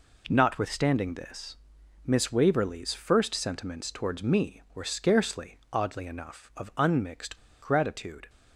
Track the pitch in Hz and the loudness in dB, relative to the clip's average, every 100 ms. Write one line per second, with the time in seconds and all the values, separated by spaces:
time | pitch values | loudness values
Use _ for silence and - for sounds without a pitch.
0 | _ - - 120 127 - 104 - 143 131 | _ -20 2 4 4 2 -4 0 2 2
1 | 92 87 - - - - - - - - | 0 -6 -12 -14 -16 -18 -20 -20 -20 -12
2 | - 127 - 117 165 147 98 85 87 - | 0 0 2 4 4 4 0 -4 -8 -8
3 | - 202 214 - 104 90 92 85 - - | 2 4 4 -4 -4 -4 -6 -8 -10 -4
4 | 98 87 104 196 117 - _ - 87 - | -4 -2 0 0 0 -8 _ -12 -8 -2
5 | 175 220 190 - 82 - _ 110 104 95 | 4 4 2 -8 -12 -18 _ -2 -2 -4
6 | 90 85 82 - - - 101 - 151 156 | -10 -10 -12 -16 -18 -14 -10 0 2 2
7 | 90 - - - - _ - 143 135 - | 0 -8 -12 -14 -18 _ 0 2 2 -4
8 | 90 71 - _ _ | -12 -14 -18 _ _